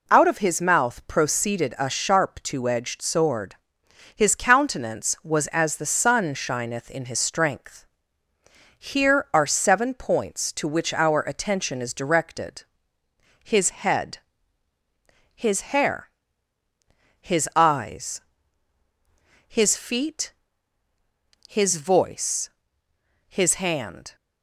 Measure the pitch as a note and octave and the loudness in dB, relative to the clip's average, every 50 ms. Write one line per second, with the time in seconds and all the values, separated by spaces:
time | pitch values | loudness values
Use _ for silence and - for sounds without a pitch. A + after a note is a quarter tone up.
0 | _ _ G#3 B3 E4 F4+ A#3+ - G3+ F#3 D#3+ - F3 F#3 F3 D#3 C3 B2 - - | _ _ 6 6 6 6 2 0 -2 -2 0 0 2 2 4 4 2 0 -4 -10
1 | _ - - E3+ D#3 D3 - - - G#2+ - E3+ D3+ B2 - - C#3 C3+ - - | _ -2 2 2 2 2 2 -2 0 -2 0 0 -2 -2 -2 -4 -4 -4 -4 -4
2 | - - G3 F#3+ E3 - _ - _ - - C3+ A#2+ B2 B2 A#2+ B2 - - - | 0 2 4 4 2 0 _ -12 _ -6 -6 -2 -2 0 -2 -2 -4 -6 -12 -8
3 | - - - E3+ D#3+ D#3 B2 A2 G2+ F#2 - _ _ _ _ _ _ _ _ - | -6 -2 0 0 0 0 0 -4 -6 -10 -14 _ _ _ _ _ _ _ _ -20
4 | - - _ - A3 G3 - - - B3 B3 C4+ D4 C4+ - E3+ A#2+ A2+ A2 - | -20 -20 _ 0 2 2 2 0 4 4 4 4 4 0 -4 -6 -6 -8 -8 -6
5 | - - - - _ D#3+ D#3 D3+ C#3+ - - E3 D#3+ D#3 - - - - - - | -6 -6 -6 -6 _ -2 -2 -2 -2 -2 -2 -2 0 -2 -2 -6 -6 -4 -2 0
6 | - A#3+ A#3+ A#3 F#3+ D3+ C3+ - - - C3 B2 A#2+ A#2 A#2+ A#2 _ - - C3+ | 2 2 2 2 0 -2 -6 -6 -6 -6 -4 -4 -4 -6 -8 -10 _ -10 -12 -12
7 | B2+ A#2+ A#2+ - - - - E3 E3 D3+ B2 - _ - - - _ _ _ _ | -10 -6 -4 -4 -4 -4 -2 -2 -2 -2 -2 -6 _ -20 -20 -20 _ _ _ _
8 | _ _ _ _ _ _ _ _ _ _ _ _ _ _ _ _ - - - C#4 | _ _ _ _ _ _ _ _ _ _ _ _ _ _ _ _ -18 -6 -2 0
9 | C#4 C#4 C#4 C#4 - _ - D#3 D3 C#3 - - - G#3 F#3+ F#3+ A#3 C4 B3+ _ | 2 4 2 2 0 _ 2 2 2 2 0 0 4 4 4 4 2 -4 -4 _
10 | - - F#3 C#3+ G#2 D#2+ - - - - - - - D3+ D3 E3+ D#3+ - - - | -2 0 0 0 0 -4 -8 -8 -8 -6 -6 -6 -6 -2 -2 -2 -2 -2 0 2
11 | D#3+ D#3+ D#3 D3+ - - D3+ - - G#3+ G3+ F#3+ - - C#3 B2+ B2 B2 - - | 2 4 4 2 0 -2 -8 -6 -4 -2 -2 -2 -2 -6 -6 -6 -6 -6 -6 -6
12 | C#3 C#3 E3 E3 D#3 - - - G2 - _ - - _ _ _ _ _ _ _ | 0 2 2 2 2 0 -10 -12 -12 -12 _ -18 -20 _ _ _ _ _ _ _
13 | _ _ _ _ _ _ _ _ _ - A#3 G3+ F3+ - - - - G3 D#3 A#2 | _ _ _ _ _ _ _ _ _ 0 0 2 2 0 -4 -2 0 0 0 0
14 | D2 D#2 - - _ _ _ _ _ _ _ _ _ _ _ _ _ _ _ _ | -2 -6 -12 -20 _ _ _ _ _ _ _ _ _ _ _ _ _ _ _ _
15 | _ _ _ _ _ _ _ _ - A3 G3 - - - - C#4+ C4+ - F#2+ - | _ _ _ _ _ _ _ _ -2 -2 -2 -2 -4 -2 0 0 0 0 -2 -6
16 | - _ _ _ _ _ _ _ _ _ _ _ _ _ _ _ _ _ _ _ | -12 _ _ _ _ _ _ _ _ _ _ _ _ _ _ _ _ _ _ _
17 | _ _ _ _ _ - F#3 D#3+ - - _ D#3 E3 D#3 D3 C3+ A2+ - - - | _ _ _ _ _ -2 -2 -2 -2 0 _ 4 4 4 4 0 -4 -10 -12 -12
18 | - - - - _ _ _ _ _ _ _ _ _ _ _ _ _ _ _ _ | -12 -12 -12 -14 _ _ _ _ _ _ _ _ _ _ _ _ _ _ _ _
19 | _ _ _ _ _ _ _ _ _ _ - A#3 G#3+ G3+ - - - - B3 A#3+ | _ _ _ _ _ _ _ _ _ _ 0 2 2 2 2 -2 -4 -6 -4 -4
20 | C#4+ D#4+ - - - - _ _ _ _ _ _ _ _ _ _ _ _ _ _ | -4 -4 -6 -8 -10 -10 _ _ _ _ _ _ _ _ _ _ _ _ _ _
21 | _ _ _ _ _ _ _ _ _ - - A3 G3+ F#3 F#3 D#3+ C#3 F3+ F#3+ E3+ | _ _ _ _ _ _ _ _ _ -6 -2 0 0 0 0 -4 0 4 4 4
22 | - - - - - - - - - - _ _ _ _ _ _ _ _ _ _ | 4 2 -6 -8 -6 -4 -4 -6 -6 -10 _ _ _ _ _ _ _ _ _ _
23 | _ _ _ _ _ _ - - F#3 E3 - - F#3+ F3 E3 C#3+ A2+ F#2+ E2+ - | _ _ _ _ _ _ -2 0 0 0 0 -2 -2 -4 -4 -4 -6 -10 -12 -16
24 | - - - _ _ _ _ _ | -20 -20 -20 _ _ _ _ _